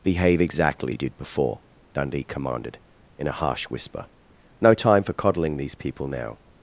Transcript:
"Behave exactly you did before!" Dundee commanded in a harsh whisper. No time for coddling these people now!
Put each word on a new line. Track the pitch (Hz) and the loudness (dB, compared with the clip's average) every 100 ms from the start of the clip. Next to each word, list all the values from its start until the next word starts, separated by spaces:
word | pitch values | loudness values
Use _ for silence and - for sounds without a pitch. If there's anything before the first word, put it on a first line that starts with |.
"Behave | 95 87 90 87 | 0 2 4 4
exactly | 87 - 78 - 64 | 2 2 0 0 -8
you | |
did | - 65 - | -4 -6 -8
before!" | - - 65 50 _ _ _ | -8 -2 -2 -4 _ _ _
Dundee | 73 69 71 | -6 -4 -6
commanded | 65 69 67 60 58 - _ _ _ - | -8 -8 -6 -6 -10 -16 _ _ _ -8
in | 73 | -6
a | 67 | -2
harsh | 78 60 | -4 -4
whisper. | - 62 - - - _ _ _ _ _ | -6 -8 -8 -10 -14 _ _ _ _ _
No | 113 | 4
time | 110 120 101 | 6 6 4
for | 98 | 4
coddling | - 101 85 80 73 | 0 0 0 -2 -2
these | 71 | -6
people | - 69 - 69 | -6 -8 -8 -8
now! | 67 57 55 _ _ | -6 -8 -12 _ _